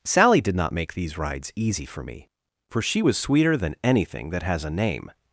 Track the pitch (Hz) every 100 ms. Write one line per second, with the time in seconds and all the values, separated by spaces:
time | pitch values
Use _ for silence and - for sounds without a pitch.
0 | - - 233 202 104 90 82 85 82 -
1 | 82 78 73 69 - - 110 98 69 -
2 | 64 57 - _ _ _ _ 117 - 220
3 | 175 101 - 147 160 151 82 73 117 127
4 | 85 57 71 87 87 85 78 82 110 64
5 | 50 _ _